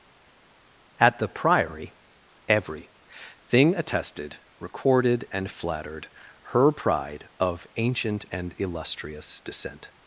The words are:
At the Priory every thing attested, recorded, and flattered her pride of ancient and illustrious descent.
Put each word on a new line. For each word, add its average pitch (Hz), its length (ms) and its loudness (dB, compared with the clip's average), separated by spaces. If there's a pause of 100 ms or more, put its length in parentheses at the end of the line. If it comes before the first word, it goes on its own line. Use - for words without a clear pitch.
(1000)
At 120 200 6
the 107 80 0
Priory 80 640 0 (540)
every 82 440 0 (580)
thing 147 260 6
attested, 78 600 -4 (220)
recorded, 123 760 2
and 95 180 -4
flattered 78 580 -8 (400)
her 135 220 6
pride 76 580 -2 (100)
of 90 280 -2 (100)
ancient 113 540 -2
and 90 280 -6
illustrious 80 840 -8
descent. - 520 -8 (140)